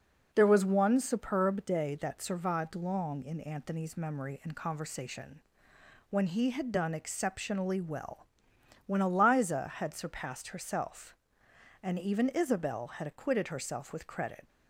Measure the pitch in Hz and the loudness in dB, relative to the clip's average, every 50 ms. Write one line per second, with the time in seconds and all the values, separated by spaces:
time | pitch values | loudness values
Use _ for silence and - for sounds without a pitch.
0 | _ _ _ _ _ _ _ 220 208 208 208 202 190 190 196 196 196 208 240 262 | _ _ _ _ _ _ _ 6 8 10 8 8 8 4 4 6 6 6 4 4
1 | - - 247 208 - - 208 190 185 196 196 202 - - 185 165 151 143 143 156 | 2 0 -4 -4 -2 0 2 2 2 2 2 0 -2 0 0 0 0 0 -2 -4
2 | - 143 - - - - 190 175 165 185 175 165 160 160 - 175 175 180 190 196 | -4 -6 -6 -6 -6 -6 -6 -2 -2 0 0 0 -2 -4 -6 -6 -4 -2 -2 -2
3 | 175 151 143 143 127 135 160 160 - 147 151 151 - - 160 160 160 156 - 175 | -2 -2 -4 -6 -6 -6 -8 -6 -6 -6 -8 -8 -6 -6 -6 -6 -6 -6 -6 -6
4 | 165 156 151 143 135 139 139 - - 165 151 - - 170 160 147 156 - - - | -6 -4 -4 -6 -6 -8 -8 -8 -10 -10 -10 -6 -6 -6 -4 -4 -6 -8 -8 -10
5 | 131 123 - - 135 139 139 156 _ _ _ _ _ _ - - - - - - | -10 -10 -10 -12 -14 -16 -18 -20 _ _ _ _ _ _ -20 -20 -20 -20 -20 -20
6 | _ _ - 196 196 175 170 220 240 262 240 277 294 247 202 185 170 160 160 156 | _ _ 0 0 0 2 2 2 0 2 0 -2 -4 0 0 0 0 0 -2 -4
7 | - - - - - 196 - - - - 208 190 185 185 190 190 180 160 151 - | -6 -8 -6 -2 -4 -4 -4 -4 -6 -4 -2 -2 0 0 0 -2 -2 -4 -6 -6
8 | - - - - - _ _ _ _ _ _ _ _ _ - _ _ - 196 196 | -6 -10 -12 -14 -18 _ _ _ _ _ _ _ _ _ -20 _ _ 0 2 2
9 | 190 185 180 185 202 233 254 262 226 165 160 135 131 - - - - 151 - - | 2 4 6 8 8 8 8 6 4 2 0 -2 -2 -6 -4 -4 -4 -4 -4 -6
10 | - 160 - - - 135 127 - - - - 175 - - - 165 - - - - | -10 -8 -8 -6 -8 -8 -8 -10 -12 -12 -12 -10 -8 -4 -2 -2 -2 -4 -8 -16
11 | - - - _ _ _ _ _ _ _ _ - - - - _ - 190 180 180 | -20 -20 -20 _ _ _ _ _ _ _ _ -20 -20 -20 -20 _ -4 -2 -2 -2
12 | 175 196 202 208 240 262 - 330 349 262 247 175 160 139 117 110 123 - - - | 0 0 2 2 2 2 2 0 2 2 2 2 2 -2 -2 -4 -8 -8 -8 -8
13 | 160 147 - - - 285 262 220 170 - 160 131 - - 151 120 131 - - 160 | -8 -8 -8 -4 0 0 2 2 0 -2 -4 -6 -6 -6 -6 -6 -6 -8 -10 -10
14 | - - - - 143 113 113 - - _ _ _ _ | -10 -10 -6 -6 -6 -6 -6 -12 -20 _ _ _ _